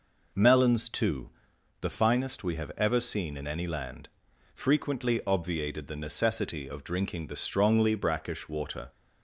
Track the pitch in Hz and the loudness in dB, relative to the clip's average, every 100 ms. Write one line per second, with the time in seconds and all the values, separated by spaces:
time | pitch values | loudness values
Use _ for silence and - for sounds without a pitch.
0 | _ _ _ - 117 127 127 117 - - | _ _ _ 4 6 8 6 4 0 0
1 | 104 69 55 _ _ _ _ _ 87 - | 0 0 -8 _ _ _ _ _ -8 2
2 | 110 123 131 - 92 78 73 - 107 120 | 2 2 -2 -4 -4 -4 -6 -2 0 2
3 | - 107 82 71 71 80 87 76 65 67 | 0 -2 -4 -6 -4 -4 -2 -4 -6 -10
4 | - _ _ _ _ - - 147 - 135 | -16 _ _ _ _ -4 2 2 0 -2
5 | 123 117 - 95 82 82 73 73 73 76 | 0 0 2 0 2 -2 -2 -4 -6 -6
6 | 76 - 113 - 104 78 67 71 - 90 | -2 0 0 0 -2 -4 -6 -10 -4 -2
7 | 95 87 76 76 - 98 104 113 110 107 | -2 -4 -6 -2 -2 2 4 4 4 2
8 | 92 78 - 80 - 76 73 64 62 _ | 0 -2 -4 -8 -6 -6 -4 -8 -12 _
9 | _ _ | _ _